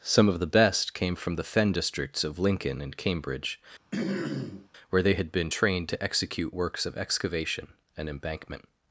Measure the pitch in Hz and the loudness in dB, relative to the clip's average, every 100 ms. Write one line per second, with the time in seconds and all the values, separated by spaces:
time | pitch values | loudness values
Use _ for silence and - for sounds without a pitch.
0 | - - 104 87 85 110 110 - - - | 4 6 6 4 4 6 6 4 -4 -2
1 | 90 87 - 82 - 110 107 87 - - | -2 -2 -4 -4 0 2 2 2 -2 -4
2 | 69 - 78 78 98 95 76 65 69 - | -6 -4 -4 0 2 2 -2 -4 -8 -4
3 | 101 85 73 67 - - - - _ - | -2 -2 -4 -6 -6 -10 -16 -20 _ -6
4 | - - 143 139 - - - - - 92 | -4 -4 -4 -4 -6 -10 -18 -20 0 4
5 | 92 92 82 92 80 - 107 90 82 - | 4 4 2 0 0 2 2 2 -2 -4
6 | 98 - - - 82 87 87 - 90 - | -2 -2 -2 -4 -4 -2 -4 -2 -6 -4
7 | 101 - 92 85 80 - - - _ - | -4 -2 -2 -2 -2 -4 -8 -20 _ -8
8 | 78 71 78 78 - 80 - _ _ | -8 -6 -6 -8 -10 -14 -14 _ _